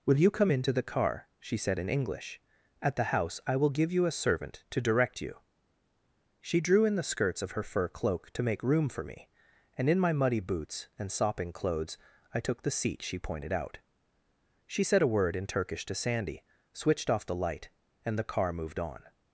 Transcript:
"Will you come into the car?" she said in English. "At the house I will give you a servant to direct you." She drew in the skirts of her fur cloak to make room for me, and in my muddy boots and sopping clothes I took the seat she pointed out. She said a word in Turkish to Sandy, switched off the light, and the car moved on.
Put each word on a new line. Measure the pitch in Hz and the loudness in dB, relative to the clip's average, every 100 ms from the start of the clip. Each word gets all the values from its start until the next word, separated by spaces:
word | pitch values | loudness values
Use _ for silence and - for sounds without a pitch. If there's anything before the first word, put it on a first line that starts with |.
"Will | - 139 | 4 6
you | 185 | 6
come | - 202 | 4 2
into | 131 131 | 2 2
the | 131 | 0
car?" | - 135 92 58 - _ | -2 0 0 0 -12 _
she | - - | -6 -4
said | - 92 | 0 -2
in | 92 | 0
English. | 135 113 67 - - _ _ _ _ | -2 -2 -6 -10 -16 _ _ _ _
"At | 135 131 | -4 -2
the | 113 110 | 0 0
house | 85 - - | -2 -4 -2
I | 131 | 2
will | 147 | 2
give | 139 160 | 2 0
you | 180 175 | 2 0
a | |
servant | - - 82 67 - _ | 0 0 0 -2 -14 _
to | - | -2
direct | 113 113 123 - | 2 2 2 -2
you." | 67 - _ _ _ _ _ _ _ _ _ _ | -10 -10 _ _ _ _ _ _ _ _ _ _
She | - 170 | -2 0
drew | 165 202 220 | 4 4 6
in | 202 | 2
the | |
skirts | - - 98 - | -2 0 0 0
of | 95 | -4
her | - | -4
fur | 104 101 87 | -2 0 -2
cloak | - 113 90 - | 0 0 0 -4
to | - | -4
make | 120 104 | -2 0
room | - 160 143 | 2 2 2
for | - | -2
me, | 73 - - _ _ _ _ - | -8 -12 -18 _ _ _ _ -2
and | 127 | 2
in | 185 | 4
my | 180 | 2
muddy | 151 131 113 | 2 2 2
boots | 90 87 76 - - - | 0 -4 -4 -10 -14 -10
and | 98 | -8
sopping | - 107 - 87 | 0 0 0 -6
clothes | - 95 80 80 - - _ _ | -2 -2 0 -4 -10 -20 _ _
I | 117 | -4
took | - 120 | -2 -2
the | 143 | -4
seat | - 117 - | -2 -2 -4
she | - 90 | -8 -8
pointed | - 78 73 | -6 -8 -4
out. | 90 71 - _ _ _ _ _ _ _ _ _ | -4 -4 -12 _ _ _ _ _ _ _ _ _
She | - | -2
said | 196 196 | 2 4
a | 147 | 4
word | 107 90 92 | 4 2 0
in | 95 | -2
Turkish | 98 92 82 - | -2 -2 -6 -6
to | 95 | -4
Sandy, | 120 117 90 - _ _ _ | -2 -2 -4 -8 _ _ _
switched | - 156 156 - | -2 0 2 2
off | 110 - | 0 0
the | 90 | -2
light, | 87 76 - _ _ _ 117 | -2 -4 -12 _ _ _ -4
and | 110 | -2
the | |
car | - - 90 | -2 0 0
moved | 82 80 87 | -2 -4 -4
on. | 82 60 - _ _ | -6 -8 -20 _ _